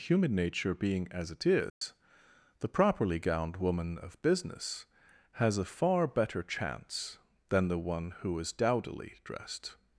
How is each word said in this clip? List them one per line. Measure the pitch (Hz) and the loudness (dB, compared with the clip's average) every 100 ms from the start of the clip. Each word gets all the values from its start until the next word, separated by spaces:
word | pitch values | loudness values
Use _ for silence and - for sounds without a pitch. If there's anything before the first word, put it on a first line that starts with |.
| - | 4
Human | 180 170 | 4 4
nature | 95 87 - 98 | 2 2 0 -2
being | 87 101 95 90 | 0 0 0 -2
as | 90 85 | -6 -8
it | 80 | 0
is, | 170 175 98 _ - _ _ - - - _ _ | 2 2 0 _ -12 _ _ -20 -20 -20 _ _
the | - | -4
properly | - 202 - 101 82 | 4 4 4 2 2
gowned | 87 82 80 90 | 2 0 -2 0
woman | 92 87 85 85 | 0 0 -2 -6
of | 82 - | -12 -2
business | 151 180 - - - - - _ _ - _ | 0 0 -2 -10 -10 -12 -16 _ _ -20 _
has | - 113 101 | 0 2 2
a | 90 | -2
far | - 175 180 160 | 0 2 4 2
better | - 107 95 | 2 0 -2
chance | - - 82 58 - - - - _ _ _ | -6 -4 -4 -6 -10 -10 -10 -14 _ _ _
than | 98 90 | 2 2
the | 87 | 0
one | 85 85 85 - | -2 -4 -6 -6
who | 95 82 | -4 -4
is | 82 | -4
dowdily | - 113 123 - - - - | 0 2 2 -2 -10 -12 -16
dressed. | - - - - - - _ | -12 -12 -10 -12 -14 -18 _